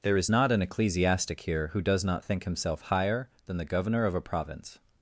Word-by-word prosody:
There 100 Hz, -1 st, +3 dB
is 95 Hz, +2 st, +2 dB
not 125 Hz, +4 st, +5 dB
an 110 Hz, -5 st, +4 dB
ecclesiastic 90 Hz, -2 st, +1 dB
here 80 Hz, -3 st, -2 dB
who 100 Hz, +5 st, -3 dB
does 95 Hz, 0 st, +2 dB
not 90 Hz, -3 st, -1 dB
think 95 Hz, -2 st, -3 dB
himself 85 Hz, -4 st, -3 dB
higher 100 Hz, +8 st, 0 dB, 0.2 s
than 95 Hz, -, -6 dB
the 85 Hz, -, -4 dB
governor 95 Hz, +8 st, 0 dB
of 100 Hz, -4 st, +1 dB
a 90 Hz, -, 0 dB
province. -, -, -7 dB
95 Hz, 215 wpm, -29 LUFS, 90-105 Hz, 0.2 s, not